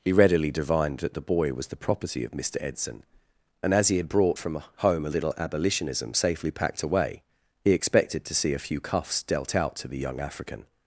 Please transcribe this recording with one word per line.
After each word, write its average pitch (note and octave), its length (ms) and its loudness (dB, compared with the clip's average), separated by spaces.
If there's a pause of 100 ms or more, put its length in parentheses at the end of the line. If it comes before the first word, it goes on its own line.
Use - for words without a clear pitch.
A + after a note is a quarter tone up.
He F#2 100 2
readily F2 360 6
divined D2 500 0
that E2 140 -4
the D#2 80 -8
boy D#2+ 320 0
was B1+ 140 -6
the - 80 -10
property - 480 -4
of A#1 100 -8
Mister - 260 -6
Edson, B1 440 -8 (580)
and F#2 100 2
as G2+ 180 4
he F#2+ 80 4
had E2+ 120 -2
brought F#2+ 320 4
from D#2 240 -6 (160)
home F2 260 2
a D2+ 60 -2
little D2+ 260 -2
abolitionism D#2 760 -2
safely E2 380 0
packed - 320 -4
away, D#2 380 -2 (420)
he G2 80 8
expected - 520 2
to - 100 -10
see D2 200 0
a C#2 60 -4
few D2 200 -6
cuffs - 440 -4
dealt D2 320 -2
out D#2 200 0
to - 120 -10
the C2+ 100 -8
young C2 220 -4
African. C#2+ 480 -10 (200)